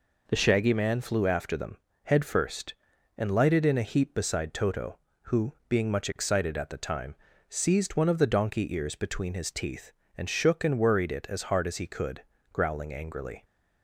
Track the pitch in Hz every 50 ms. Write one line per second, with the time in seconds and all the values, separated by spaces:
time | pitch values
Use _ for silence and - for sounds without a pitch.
0 | _ _ _ _ _ - - - - - 98 101 104 120 113 107 107 110 117 123
1 | 120 - 113 110 101 92 90 85 - - - 73 64 55 - _ _ _ _ _
2 | _ - 143 147 147 - - 92 71 - - - - - - _ _ _ _ _
3 | _ _ _ - 113 101 98 110 131 156 165 165 151 151 135 127 110 - - 143
4 | 139 - _ 107 - - - 85 80 80 - - 110 98 90 - 62 55 - _
5 | _ _ _ _ _ - 123 117 110 139 - _ _ _ 123 117 110 110 104 101
6 | - - - - - - 104 98 87 82 76 73 71 - - - - - 82 69
7 | 64 69 - _ _ _ _ _ _ _ - - - 165 185 202 190 - - 156
8 | 156 170 170 165 160 117 107 101 107 107 - 113 98 - 90 82 73 73 - _
9 | 104 - - - 98 90 90 95 80 - _ - - 76 64 - - - _ _
10 | _ _ _ - 90 - - - - 156 165 _ - 156 139 113 110 113 110 98
11 | 90 82 69 67 - - 101 92 - - 98 92 85 87 - - 92 - - -
12 | 87 67 67 - - _ _ _ _ _ - - 87 78 78 76 73 76 69 69
13 | 78 78 73 69 65 62 53 - _ _ _ _ _ _ _ _